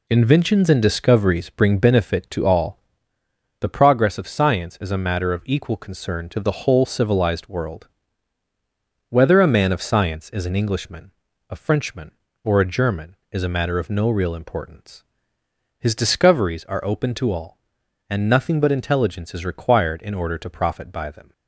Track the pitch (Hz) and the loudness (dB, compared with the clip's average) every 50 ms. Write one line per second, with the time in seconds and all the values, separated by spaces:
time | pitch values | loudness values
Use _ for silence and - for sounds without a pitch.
0 | _ _ 113 120 117 110 147 175 170 - 214 196 190 160 151 113 107 104 - - | _ _ 2 4 6 6 6 4 4 2 2 2 4 4 4 4 4 2 0 2
1 | - - 123 113 101 95 87 85 85 - _ - 113 101 101 95 117 120 127 120 | 4 4 4 6 4 2 0 0 -4 -10 _ 0 2 2 2 4 4 4 4 4
2 | - - - 90 - _ - 104 - 98 92 87 80 82 - _ _ _ _ _ | 0 0 -6 -6 -6 _ -6 -2 0 2 2 2 0 -4 -10 _ _ _ _ _
3 | _ _ _ _ _ _ _ _ _ _ _ _ - 104 - - 143 143 139 110 | _ _ _ _ _ _ _ _ _ _ _ _ -8 -8 2 4 4 4 6 4
4 | 113 101 - - 92 - - - 147 151 139 92 85 82 - - 104 92 98 95 | 0 -2 -2 -6 -14 -10 -4 -2 0 0 0 -2 -6 -10 -12 -12 -6 -6 -4 -4
5 | 92 90 90 90 92 90 87 85 - - 135 147 - - 113 - - - - - | -2 -2 -2 -2 -2 -2 -4 -4 -4 -6 -6 -6 -4 -6 -8 -8 -8 -14 -14 -10
6 | - - 87 85 85 85 - 110 101 104 95 - - - 131 127 131 - - - | -8 -6 -6 -6 -8 -6 -8 -4 -4 -4 -4 -2 0 2 2 2 2 0 -2 -4
7 | 120 107 104 95 90 85 85 82 - - 98 87 80 78 80 - - _ _ _ | -2 0 0 0 0 0 -2 -4 -8 -10 -8 -8 -8 -8 -10 -14 -20 _ _ _
8 | _ _ _ _ _ _ _ _ _ _ _ _ _ _ _ _ _ _ _ _ | _ _ _ _ _ _ _ _ _ _ _ _ _ _ _ _ _ _ _ _
9 | _ _ 120 120 131 143 180 196 190 156 117 104 95 92 92 - - - - 107 | _ _ 2 2 4 6 6 6 6 4 4 4 2 2 0 -2 -2 0 0 0
10 | 95 82 80 80 - - - 104 87 90 90 101 107 101 98 90 - - 87 80 | 2 0 -2 -8 -12 -10 -8 -6 -4 -2 -2 -2 -2 -2 -4 -6 -6 -12 -16 -18
11 | 85 98 _ _ _ _ _ _ _ _ 101 - _ - 151 147 - - - 90 | -18 -20 _ _ _ _ _ _ _ _ -16 -10 _ 0 0 0 0 -6 -12 -14
12 | 78 - _ _ _ _ _ _ _ 113 101 101 95 92 90 - 127 123 101 80 | -16 -16 _ _ _ _ _ _ _ 2 4 4 2 2 0 0 0 0 -2 -4
13 | 78 82 95 _ _ _ - 98 90 90 87 87 85 92 87 87 82 - 107 98 | -10 -14 -20 _ _ _ -6 -4 -4 -2 -2 -2 -2 -2 -2 -4 -4 -2 -2 0
14 | 107 117 113 101 92 85 85 82 80 - - 85 - - 80 - _ - - - | 0 0 0 0 -2 -2 -4 -8 -12 -10 -10 -10 -10 -10 -20 -20 _ -20 -20 -20
15 | _ _ _ _ _ _ _ _ _ _ _ _ _ _ _ _ - 120 110 - | _ _ _ _ _ _ _ _ _ _ _ _ _ _ _ _ -4 -4 -2 -2
16 | 117 - - - - 180 180 135 101 85 82 80 - - 98 - - 101 107 - | -2 -4 0 4 4 4 4 4 0 -2 -4 -8 -10 -8 -8 -6 -4 -4 -4 -4
17 | - 127 117 - 131 117 92 82 80 85 _ _ _ _ _ _ _ _ _ _ | -4 -6 -4 -4 -2 -2 -2 -4 -8 -12 _ _ _ _ _ _ _ _ _ _
18 | _ _ 101 101 104 107 120 131 - - 165 151 143 143 143 135 - - 143 135 | _ _ -4 -2 2 2 2 2 2 0 -2 0 2 0 0 -2 -2 -2 0 0
19 | 123 95 - 92 82 - - 87 85 90 - - - - 120 113 87 80 80 82 | 0 -2 -2 -8 -14 -10 -10 -8 -8 -8 -10 -6 0 2 4 4 4 0 -4 -6
20 | - 101 104 92 87 82 85 80 - 90 - - 90 85 - - 82 - - 90 | -8 -8 -6 -4 -4 -4 -4 -6 -8 -12 -6 -2 -2 -2 -2 -6 -16 -12 -10 -10
21 | 78 76 - - - _ _ _ _ | -10 -10 -12 -14 -20 _ _ _ _